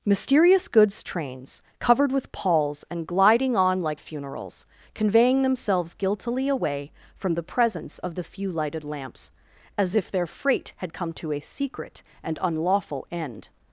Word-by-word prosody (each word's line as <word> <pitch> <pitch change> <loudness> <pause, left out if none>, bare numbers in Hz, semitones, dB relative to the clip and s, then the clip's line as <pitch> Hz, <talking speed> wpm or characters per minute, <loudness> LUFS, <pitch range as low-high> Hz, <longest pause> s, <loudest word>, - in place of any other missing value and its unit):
Mysterious 315 - +5
goods 215 -2 +5
trains, 130 -6 -4 0.2
covered 265 +3 +4
with 270 - -2
palls 150 -5 0
and 170 -1 -5
gliding 215 +8 +4
on 185 0 +3
like 155 -2 -3
funerals, 145 -2 -9 0.3
conveying 230 +5 +4
themselves 200 -10 +1
guiltily 230 +7 -2
away 145 - -2 0.2
from 185 -4 -2
the 170 - -3
presence 235 +6 0
of 180 -2 -6
the 180 - -4
few 195 +2 -6
lighted 155 -1 -3
lamps, 145 -4 -6 0.5
as 195 -1 +1
if 210 -5 +1
their 180 -2 0
freight 270 - -1
had 180 -3 -7
come 170 -2 -5
to 160 -1 -6
a 145 - -2
secret 275 - -4 0.2
and 160 -1 -4
unlawful 170 -3 -1
end. 160 -10 -7
185 Hz, 155 wpm, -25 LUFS, 160-230 Hz, 0.5 s, Mysterious